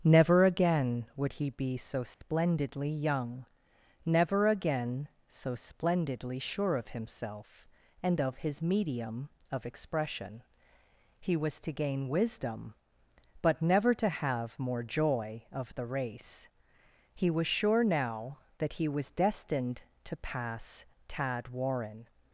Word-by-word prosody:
Never 165 Hz, +3 st, +10 dB
again 155 Hz, -11 st, +4 dB
would 140 Hz, -1 st, -1 dB
he 145 Hz, -2 st, -3 dB
be 130 Hz, 0 st, -3 dB
so 130 Hz, +1 st, -2 dB
splendidly 145 Hz, 0 st, -1 dB
young, 135 Hz, -5 st, -1 dB, 0.6 s
never 170 Hz, +5 st, +5 dB
again 145 Hz, -, +1 dB, 0.2 s
so 130 Hz, -, -5 dB
splendidly 135 Hz, -3 st, -2 dB
sure 190 Hz, +6 st, 0 dB
of 115 Hz, -5 st, -4 dB
himself 110 Hz, -2 st, -8 dB, 0.3 s
and 180 Hz, -2 st, +2 dB
of 130 Hz, -2 st, 0 dB
his 155 Hz, +1 st, -3 dB
medium 140 Hz, -, -1 dB, 0.2 s
of 135 Hz, -3 st, -3 dB
expression. 120 Hz, -, -4 dB, 0.8 s
He 180 Hz, -, 0 dB
was 155 Hz, -2 st, 0 dB
to 160 Hz, -, -3 dB
gain 135 Hz, -2 st, -2 dB
wisdom, 135 Hz, -, -1 dB, 0.7 s
but 165 Hz, 0 st, +4 dB
never 200 Hz, +9 st, +6 dB
to 215 Hz, -1 st, +2 dB
have 125 Hz, -8 st, -2 dB
more 125 Hz, -2 st, -2 dB
joy 115 Hz, -4 st, 0 dB
of 130 Hz, -3 st, -7 dB
the 125 Hz, -, -4 dB
race. 125 Hz, -2 st, -4 dB, 0.7 s
He 180 Hz, -2 st, +2 dB
was 165 Hz, 0 st, +1 dB
sure 220 Hz, +2 st, +4 dB
now 130 Hz, -, 0 dB, 0.2 s
that 155 Hz, -1 st, -2 dB
he 160 Hz, -2 st, -1 dB
was 145 Hz, -2 st, -2 dB
destined 150 Hz, -, 0 dB, 0.2 s
to -, -, -7 dB
pass 115 Hz, -3 st, -4 dB, 0.2 s
Tad 125 Hz, -2 st, -3 dB
Warren. 125 Hz, -3 st, -4 dB
140 Hz, 125 wpm, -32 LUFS, 120-165 Hz, 0.8 s, Never